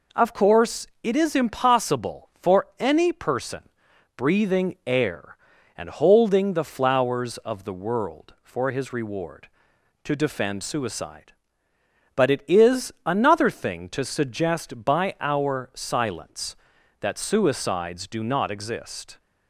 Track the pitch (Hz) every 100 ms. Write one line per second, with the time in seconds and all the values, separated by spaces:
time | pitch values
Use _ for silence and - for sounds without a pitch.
0 | _ - 226 - 202 220 233 - - _
1 | 226 254 330 285 240 - 254 240 - 135
2 | 95 76 - _ 175 190 - _ 240 302
3 | 349 - - 123 - 87 _ _ _ _
4 | _ - 131 202 208 185 185 - - 127
5 | 110 85 - - _ _ _ - 85 -
6 | 156 214 226 190 196 170 147 - 131 131
7 | 123 123 123 - 110 104 98 92 101 120
8 | 95 78 - _ _ 120 131 127 127 120
9 | 110 101 82 71 - _ _ _ _ _
10 | - 147 151 - 101 101 - 156 120 -
11 | 78 76 _ _ _ _ _ _ _ _
12 | _ - 131 139 - 190 226 262 - -
13 | - 190 269 330 247 - 113 85 92 -
14 | 131 - 135 110 165 165 - 127 107 151
15 | 190 - 143 147 143 135 123 - - 135
16 | 117 82 - - - - _ _ _ _
17 | 104 - - 208 180 120 - 92 87 87
18 | 95 113 110 135 92 104 104 98 - -
19 | - - _ _